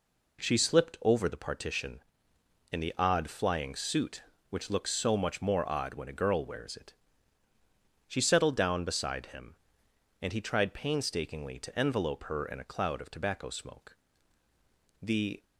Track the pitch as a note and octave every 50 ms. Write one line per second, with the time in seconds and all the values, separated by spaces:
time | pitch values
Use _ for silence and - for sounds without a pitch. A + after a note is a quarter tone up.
0 | _ _ _ _ _ _ _ - - - A#2+ A#2+ - - - E3 E3 - - -
1 | - A2 A#2 A#2 G2 D#2+ - - - - D2 - - D#2+ - - - C#2 A#1+ -
2 | _ _ _ _ _ _ _ _ _ _ _ _ _ _ - E2 D#2+ E2+ - -
3 | F#2 F#2 F#2 E2+ D#2+ D#2 - - G#2+ G2 F2 D#2+ C#2+ C2+ - - - - - D#3
4 | A2+ - - - - - _ _ _ _ - F#2 - - G2+ F#2 - - - -
5 | - A#2 A2 G2+ F2+ E2+ - - F#2 G2+ G2 F2+ D#2 - D2+ D2 C2+ C2+ - C#2+
6 | C2+ C2+ C#2 - F2+ G2+ G2 E2+ - - A#1+ A1+ A1+ - - - - - _ _
7 | _ _ _ _ _ _ _ _ _ _ _ _ _ _ _ _ _ _ _ _
8 | _ _ - C3+ - - F3 E3+ D#3+ D#3 C3+ - F#2+ F2+ F2+ F2+ F2 E2+ - -
9 | - C#2 C2+ C2+ C2+ - - C2+ B1 A1 - _ _ _ _ _ _ _ _ _
10 | _ _ _ _ - F#2 F#2+ A2+ - - - G#2+ G2+ G2 - - - C#3+ C#3 C#3
11 | C3+ - - F2 D#2 - - D#2 D2 C2+ B1+ C#2 - - - G#2+ C3 C#3+ B2+ A2
12 | F2 D2+ C#2+ - - - D#2 D2+ C#2+ - - C2 B1+ - - - G2 E2 D2 C2
13 | - - - D#2+ F2 G2+ F#2+ - - B1 - - - B1 - - _ - - _
14 | _ _ _ _ _ _ _ _ _ _ _ _ _ _ _ _ _ _ _ _
15 | G2 G#2+ A2 G#2+ G#2 G2+ G2+ - _ _ _